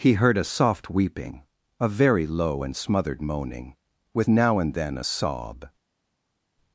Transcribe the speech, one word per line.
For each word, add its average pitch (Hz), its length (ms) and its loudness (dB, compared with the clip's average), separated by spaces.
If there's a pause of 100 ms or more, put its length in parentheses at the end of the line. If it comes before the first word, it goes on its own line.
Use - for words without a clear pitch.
He 131 120 6
heard 110 220 4
a 95 80 0
soft - 460 -2
weeping, 82 540 -4 (360)
a 120 80 0
very 107 380 2
low 78 380 -2
and 67 120 -6
smothered 85 460 -2
moaning, 65 560 -8 (380)
with 113 160 2
now 113 320 4
and 80 160 0
then 76 200 -4
a 62 80 -8
sob. 62 680 -6 (1040)